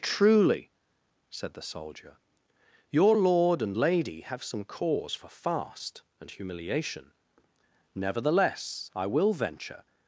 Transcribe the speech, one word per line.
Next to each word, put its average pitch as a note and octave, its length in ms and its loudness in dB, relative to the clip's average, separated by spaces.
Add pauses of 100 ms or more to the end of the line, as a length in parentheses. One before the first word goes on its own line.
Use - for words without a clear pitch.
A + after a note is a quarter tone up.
"Truly," G3+ 680 4 (580)
said - 240 -10
the D#2+ 80 -14
soldier, D#2 560 -14 (720)
"your G3 260 4
lord F3 460 4
and G2+ 160 -2
lady B2 460 0
have B2+ 200 -8
some G#2 220 -8
cause C#3+ 500 -2
for - 140 -14
fast - 760 -6 (180)
and - 100 -14
humiliation. F2 800 -6 (800)
Nevertheless, A#2+ 1000 0
I F#2+ 120 -2
will E3+ 260 2
venture F#2 500 -6 (240)